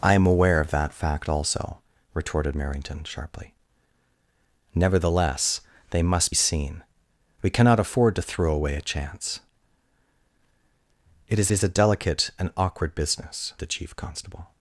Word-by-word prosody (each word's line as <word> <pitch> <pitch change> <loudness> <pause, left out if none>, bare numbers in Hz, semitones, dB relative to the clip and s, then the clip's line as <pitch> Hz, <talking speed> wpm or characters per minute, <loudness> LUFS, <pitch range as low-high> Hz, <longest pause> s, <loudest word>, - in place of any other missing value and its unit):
"I 100 - +7
am 95 -1 +6
aware 90 -2 +5
of 75 +1 -2
that 75 0 -1
fact 75 0 -4
also," 75 +1 -2 0.3
retorted 75 -1 -3
Merrington 70 +1 -7
sharply. - - -12 1.2
"Nevertheless, 90 -4 +2 0.3
they 85 - +1
must 90 0 +3
seen. 75 -4 +2 0.6
We - - +1
cannot 120 -2 +6
afford 115 -1 +2
to 90 - -1
throw 85 -3 -1
away 75 -1 -1
a 75 - -6
chance." 75 0 -5 1.9
"It 110 - 0
is 105 0 +3
is 105 -1 +3
a - - +3
delicate 105 +2 +2
and 90 -3 -4
awkward 90 -4 -2
business," 75 -4 -3
the - - -9
Chief - - -6
Constable. - - -12
85 Hz, 135 wpm, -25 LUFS, 75-95 Hz, 1.9 s, I